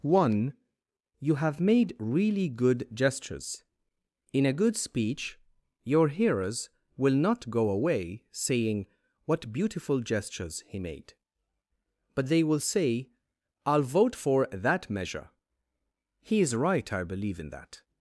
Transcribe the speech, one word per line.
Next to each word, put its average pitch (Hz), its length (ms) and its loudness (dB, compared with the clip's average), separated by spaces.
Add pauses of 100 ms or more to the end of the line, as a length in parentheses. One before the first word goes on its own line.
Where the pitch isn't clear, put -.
One 139 540 2 (640)
you 147 160 2
have 151 240 -2
made 208 400 4
really 185 480 0
good 123 460 2
gestures - 720 -4 (680)
in 139 140 2
a 135 80 2
good 214 240 0
speech - 600 -4 (460)
your 156 240 2
hearers 139 640 -2 (260)
will 135 180 2
not 160 360 0
go 113 200 2
away 101 600 -2
saying, 110 540 0 (400)
"What 147 260 -2
beautiful 151 480 -2
gestures 98 640 -6
he 98 140 -10
made!" 82 360 -10 (1000)
but 135 120 -2
they 165 160 4
will 151 180 2
say, 135 480 0 (560)
"I'll 147 160 4
vote 180 340 2
for 135 380 2
that 127 360 -2
measure." 92 440 -6 (880)
"He 214 200 0
is 131 120 2
right 139 400 -2
I 92 100 -2
believe 92 360 -6
in 76 100 -10
that." - 320 -16 (200)